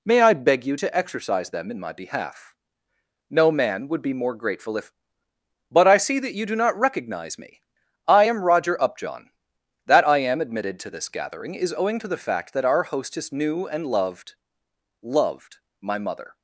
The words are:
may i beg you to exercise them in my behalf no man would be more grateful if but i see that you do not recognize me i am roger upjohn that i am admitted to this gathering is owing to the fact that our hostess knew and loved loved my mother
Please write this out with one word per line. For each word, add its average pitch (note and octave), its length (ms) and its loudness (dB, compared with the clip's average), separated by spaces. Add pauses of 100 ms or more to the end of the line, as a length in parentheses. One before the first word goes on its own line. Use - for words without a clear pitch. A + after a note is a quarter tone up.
may A#3 180 4
i A3+ 120 8
beg C3 320 2
you C#3 120 -2
to E3+ 220 -4
exercise A2 520 -4
them F2 200 -6
in A#2 100 -10
my E2+ 120 -8
behalf F2+ 640 -10 (760)
no D#3+ 220 4
man B2+ 380 -2
would D#3 120 -4
be C3+ 120 -4
more B2 200 -4
grateful G#2+ 440 -6
if - 160 -10 (800)
but E3+ 160 6
i G3 100 8
see C4+ 220 -2
that B3+ 140 -6
you G#3 120 -6
do G#3 100 -4
not A3+ 240 -2
recognize A2+ 580 -4
me - 220 -20 (480)
i G3+ 160 8
am A3 220 0
roger F3 380 2
upjohn D2 500 -6 (540)
that D3 220 8
i D3 120 4
am C3 200 0
admitted G#2+ 400 -6
to G#2 100 -14
this D#2+ 200 -12
gathering F2+ 460 -10
is E3+ 180 -4
owing G#3 260 -2
to A3 80 -10
the F3 160 -6
fact F#2 300 -4
that C3 120 -2
our D3+ 180 2
hostess - 480 -8
knew D3+ 340 -4
and D#3 200 -6
loved F#2+ 500 -2 (640)
loved A#2 580 -2 (220)
my G#2 160 -6
mother F#2 360 -8 (100)